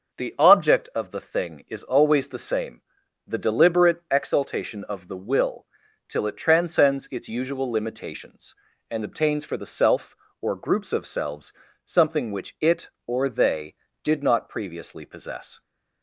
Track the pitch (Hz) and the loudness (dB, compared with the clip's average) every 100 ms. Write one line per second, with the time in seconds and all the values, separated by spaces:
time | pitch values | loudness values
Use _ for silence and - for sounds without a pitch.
0 | _ - 123 - 160 190 151 131 - 117 | _ -8 -8 4 8 8 6 2 2 -6
1 | 98 98 - 104 87 76 _ 110 - 131 | -6 -10 -4 -4 -4 -10 _ -10 0 4
2 | 151 151 135 123 - 101 78 60 _ _ | 4 4 0 -6 -2 -2 -4 -12 _ _
3 | _ _ _ 107 110 113 175 170 175 165 | _ _ _ -2 0 4 4 6 2 2
4 | _ 139 - 147 139 110 92 107 98 98 | _ -2 0 -2 0 -6 -6 -10 -8 -10
5 | 90 92 101 131 90 - _ _ _ _ | -8 -10 -2 0 0 -4 _ _ _ _
6 | _ 131 104 - - 165 175 - 143 135 | _ -4 -4 -4 2 2 2 2 2 2
7 | - 127 117 117 127 135 131 113 110 110 | -6 -6 -6 -6 -4 -4 -2 -2 -4 -8
8 | 90 78 - _ - - _ _ _ 113 | -10 -10 -14 _ -14 -14 _ _ _ -6
9 | 104 - 151 147 147 120 98 - 117 127 | -6 -2 -2 -2 -4 -6 -4 2 4 2
10 | - _ _ _ 110 95 131 196 - 110 | -2 _ _ _ -6 -4 -2 -2 0 -2
11 | - 95 76 76 - _ _ _ - - | -2 -2 -4 -6 -10 _ _ _ -2 2
12 | 156 156 117 101 - _ 156 170 - _ | 2 0 -2 -6 -6 _ 0 0 -4 _
13 | - 123 135 113 107 80 78 _ _ _ | -6 -2 -2 2 0 0 -10 _ _ _
14 | 151 156 139 117 - 120 98 82 80 80 | -2 0 2 0 0 -8 -6 -6 -8 -10
15 | 76 85 78 62 - - _ _ _ _ | -14 -12 -10 -8 -6 -8 _ _ _ _